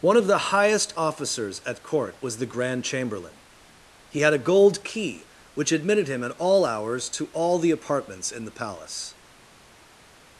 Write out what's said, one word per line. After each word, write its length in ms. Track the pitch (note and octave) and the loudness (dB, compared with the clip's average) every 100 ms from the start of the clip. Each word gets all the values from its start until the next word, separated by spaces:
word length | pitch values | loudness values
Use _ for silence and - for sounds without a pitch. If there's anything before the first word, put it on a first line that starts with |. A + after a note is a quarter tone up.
One 160 | E3+ A#3 | 6 4
of 120 | F#3+ | 4
the 200 | F3+ - | 2 4
highest 460 | G3 G#3 G#3 - E3+ | 4 4 2 0 -2
officers 640 | D#3+ D3+ C#3 - G#2 F#2 C3 | -2 -2 -6 -4 -6 -6 -8
at 160 | A#2 | -10
court 340 | - D#3 G#2 - | -2 -2 -2 -6
was 160 | C3 A2 | -10 -6
the 80 | A#2+ | -6
grand 380 | A2+ B2+ B2+ | -4 -2 -2
chamberlain. 500 | - C3+ B2+ G#2 E2+ - - - - - - - - | -4 -4 -4 -8 -12 -20 -20 -20 -20 -20 -20 -20 -10
He 120 | D3 | 2
had 120 | D3+ | 2
a 60 | D3+ | 4
gold 440 | B2 F#3+ G3+ - | 4 6 6 4
key, 460 | - A3 F3+ F2+ - - - | -8 -6 -6 -8 -18 -20 -12
which 180 | - D3 | -4 0
admitted 360 | D#3+ E3+ G#3 D3 | 0 2 0 0
him 160 | B2+ | -4
at 80 | B2 - | -6 -2
all 260 | F3 G3 | 4 4
hours 460 | D3 A2 G#2+ B2 - | 4 0 -2 -4 -6
to 180 | - D3+ | -8 -6
all 240 | D#3+ E3+ F3 | -2 0 2
the 120 | E3+ | 2
apartments 640 | D3+ - C#3+ - F#2 - | 0 0 -4 -4 -10 -10
in 140 | A#2+ A2 | -8 -12
the 60 | |
palace. 640 | - A2+ F2 D#2+ - - - - - - - - - - - - - - | -10 -10 -10 -12 -12 -14 -16 -20 -20 -20 -20 -20 -20 -20 -20 -20 -20 -20